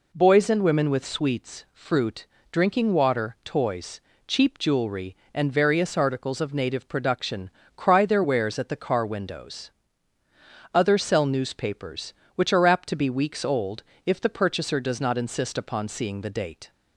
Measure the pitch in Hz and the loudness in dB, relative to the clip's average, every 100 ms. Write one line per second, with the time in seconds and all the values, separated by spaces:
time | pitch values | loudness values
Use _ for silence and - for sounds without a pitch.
0 | _ 156 180 196 202 214 185 151 151 135 | _ 4 6 6 6 2 4 2 2 0
1 | - - 147 117 - - - _ - 156 | -4 -2 0 -2 -6 -20 -20 _ 0 0
2 | 113 - - _ _ 165 190 247 226 175 | 0 -4 -20 _ _ 0 0 2 2 4
3 | 135 120 110 - - 156 117 90 - - | 2 2 -4 -8 -4 0 0 -2 -10 -18
4 | _ _ - - 269 - 156 135 113 98 | _ _ -6 0 0 0 0 0 0 -4
5 | 92 - _ - 147 139 147 160 180 175 | -8 -12 _ -4 0 2 2 2 -2 0
6 | 139 127 135 131 147 143 127 127 _ 143 | 0 -2 -6 -6 -4 -2 -2 -4 _ -4
7 | 131 123 - 104 92 _ _ - - 185 | -2 -2 -4 -8 -10 _ _ -4 4 4
8 | 208 208 156 127 107 120 123 147 - 123 | 4 2 2 2 0 -4 -6 -8 -2 -2
9 | 110 104 95 80 64 - - _ _ _ | -2 -6 -8 -12 -14 -16 -18 _ _ _
10 | _ _ _ _ - - - 170 185 202 | _ _ _ _ -20 -20 -2 2 4 2
11 | - 160 143 135 131 - 107 101 90 69 | 2 2 2 0 -4 -6 -8 -6 -12 -12
12 | - _ _ - 180 185 175 180 - 151 | -14 _ _ -4 2 6 6 4 0 -2
13 | 139 127 147 - 123 135 95 110 _ _ | -2 0 -4 -4 -2 -2 -4 -8 _ _
14 | - 190 220 - 180 - - 147 127 120 | -4 -2 -2 0 -2 -2 -4 -2 -2 -2
15 | 135 120 120 - 131 - - 113 107 - | -2 -2 -2 -4 -4 -6 -6 -6 -6 -6
16 | 107 101 104 104 90 78 - _ _ | -6 -4 -6 -6 -8 -10 -20 _ _